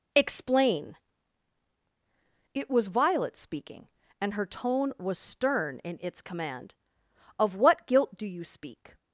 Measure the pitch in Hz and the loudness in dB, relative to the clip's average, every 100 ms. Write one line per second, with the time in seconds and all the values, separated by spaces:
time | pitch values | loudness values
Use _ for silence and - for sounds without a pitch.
0 | _ 294 277 - - 262 262 160 123 - | _ 2 2 -2 2 4 4 0 -6 -18
1 | _ _ _ _ _ _ _ _ _ _ | _ _ _ _ _ _ _ _ _ _
2 | _ _ _ _ _ 269 - 247 196 202 | _ _ _ _ _ -6 2 2 2 2
3 | 302 339 156 - - 147 - 113 - _ | 4 2 -2 -6 -8 -8 -10 -20 -20 _
4 | _ _ 202 202 196 - 247 254 277 - | _ _ -6 -4 -6 -4 -2 0 -2 -4
5 | 185 180 - - 262 262 151 131 165 170 | -4 -4 -6 -2 0 0 -2 -6 -10 -8
6 | 175 - - 175 156 127 - _ _ _ | -8 -8 -10 -8 -6 -8 -14 _ _ _
7 | _ _ - - 214 190 277 320 - 254 | _ _ -20 -2 -2 4 4 4 4 2
8 | - - 214 175 165 - 139 - - - | 2 -6 -10 -8 -10 -10 -12 -16 -20 -20
9 | _ | _